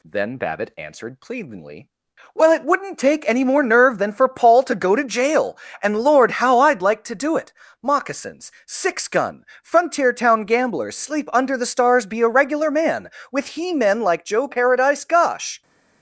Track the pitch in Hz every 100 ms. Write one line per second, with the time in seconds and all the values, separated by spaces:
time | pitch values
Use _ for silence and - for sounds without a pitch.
0 | 82 101 104 127 90 80 107 - 76 -
1 | 117 131 - 247 156 101 73 76 143 _
2 | _ _ - - 320 320 247 370 392 339
3 | 262 302 - 240 254 277 262 233 262 208
4 | 208 208 254 - 233 240 262 214 185 220
5 | 277 226 269 311 98 - - - 208 208
6 | 262 294 226 - 240 240 285 185 185 220
7 | - 202 294 320 - _ - _ 247 277
8 | - 143 - 76 - _ - - 381 -
9 | - 175 113 73 _ - _ 330 339 -
10 | 254 240 233 220 202 233 254 165 104 -
11 | - 302 - 233 262 262 233 - 247 247
12 | 196 220 233 233 277 294 311 294 320 120
13 | 90 - - 269 - - 359 320 208 214
14 | 202 170 - 214 269 240 247 254 269 294
15 | - 339 330 - - - _ _ _ _